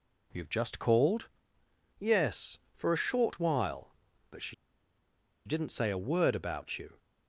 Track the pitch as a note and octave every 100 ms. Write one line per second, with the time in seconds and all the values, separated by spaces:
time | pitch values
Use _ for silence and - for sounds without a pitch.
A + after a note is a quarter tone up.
0 | _ _ _ - E2 A2 A#2+ - - A2+
1 | D3 A3+ - _ _ _ _ _ _ _
2 | G#3 G#3+ C3+ - - - _ - E3+ E3
3 | - B3 A#3+ - E3+ C#3 F#2 C#2 - _
4 | _ _ _ - - - _ _ _ _
5 | _ _ _ _ G2+ D#3 D#3+ - A2 F#2+
6 | G2+ F3 D#3 G2+ F2 D2+ - - D2 -
7 | _ _